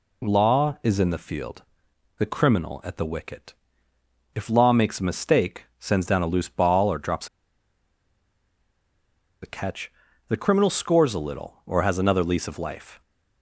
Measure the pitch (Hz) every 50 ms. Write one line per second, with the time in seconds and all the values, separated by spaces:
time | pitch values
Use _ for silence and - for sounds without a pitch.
0 | _ _ _ _ 117 104 101 101 104 110 123 139 147 151 139 - - 117 101 101
1 | 95 90 85 78 - - 80 73 64 58 - - _ _ _ _ _ _ _ _
2 | _ _ _ _ 107 - - - - 139 113 90 80 76 73 67 - - - -
3 | 82 80 80 76 - - 73 - _ - _ _ _ _ _ _ _ _ _ _
4 | _ _ _ _ _ _ _ 110 - - 110 120 123 123 120 117 110 107 - -
5 | 95 90 - - - - 156 131 92 90 _ - - _ _ _ - - 104 95
6 | 87 - 101 92 87 82 87 90 85 - _ - 90 87 90 92 101 104 85 73
7 | - - 82 - - - _ _ _ _ _ _ _ _ _ _ _ _ _ _
8 | _ _ _ _ _ _ _ _ _ _ _ _ _ _ _ _ _ _ _ _
9 | _ _ _ _ _ _ _ _ - _ - - - 98 - - - - _ _
10 | _ _ _ _ _ _ 117 107 - - 196 196 202 190 - - - - 170 170
11 | 156 127 104 85 73 76 69 - - - _ _ _ - - 87 85 101 90 92
12 | 92 101 95 92 87 85 90 85 - - 78 - 82 76 69 - - - - -
13 | _ _ _ _ _ _ _ _